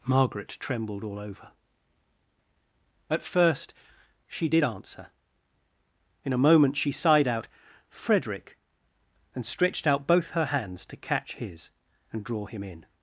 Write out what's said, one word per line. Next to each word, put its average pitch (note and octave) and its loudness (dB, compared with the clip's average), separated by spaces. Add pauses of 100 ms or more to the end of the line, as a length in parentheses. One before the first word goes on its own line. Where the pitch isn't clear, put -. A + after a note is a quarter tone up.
Margaret B2+ 0
trembled G#2+ -6
all G2+ -8
over; G#2 -12 (1600)
at D#3+ -2
first E3+ 2 (540)
she - -4
did D#3 4
answer. F#2+ -8 (1160)
In C3 0
a B2 2
moment C#3+ 6
she - -2
sighed D3+ 4
out, A#2 -4 (420)
"Frederick!" - -2 (760)
and B2+ -6
stretched - -2
out C#3+ 0
both F3 2
her D#3+ -2
hands G#2+ -6
to - -14
catch - -6
his, F#2 -10 (400)
and A2 -6
draw G#2+ -4
him G#2 -8
in. F2 -12 (180)